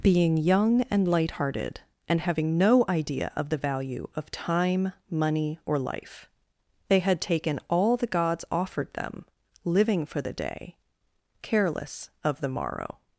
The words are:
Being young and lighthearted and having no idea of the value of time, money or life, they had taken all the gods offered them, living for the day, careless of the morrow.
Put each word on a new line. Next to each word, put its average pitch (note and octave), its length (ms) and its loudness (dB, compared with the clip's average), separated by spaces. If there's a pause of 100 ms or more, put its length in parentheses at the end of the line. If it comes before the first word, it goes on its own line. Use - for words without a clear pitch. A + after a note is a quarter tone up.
Being F3 360 6
young G3+ 520 4
and G3 180 2
lighthearted D#3+ 720 -2 (260)
and E3+ 140 2
having D#3+ 360 0
no A3+ 320 6
idea D3 460 -2
of D3 140 -4
the D3+ 80 -2
value C3+ 580 -4
of - 180 -8
time, F#3 640 -2 (160)
money D#3 560 0
or D3+ 120 0
life, - 520 -8 (580)
they F#3+ 120 4
had F3+ 200 2
taken D#3+ 480 -2
all G#3+ 300 2
the A#3+ 80 -2
gods E3+ 440 -2
offered - 440 -4
them, - 320 -8 (400)
living F3+ 400 2
for C#3+ 160 -4
the - 100 -6
day, - 460 -8 (640)
careless - 680 -2 (160)
of D3 160 0
the D3 80 -4
morrow. G1+ 520 -6 (180)